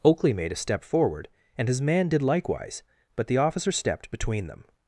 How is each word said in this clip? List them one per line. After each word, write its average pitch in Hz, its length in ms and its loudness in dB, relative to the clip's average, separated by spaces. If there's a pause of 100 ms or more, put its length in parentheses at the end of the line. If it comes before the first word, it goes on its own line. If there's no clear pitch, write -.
Oakley 160 300 4
made 87 180 -2
a 90 40 -4
step - 280 -4
forward, 92 440 0 (300)
and 117 100 0
his 127 140 0
man 170 280 2
did 151 140 2
likewise, - 600 -2 (320)
but 117 120 -2
the 123 100 0
officer 160 340 0
stepped - 400 -4
between 107 360 -4
them. - 180 -16 (220)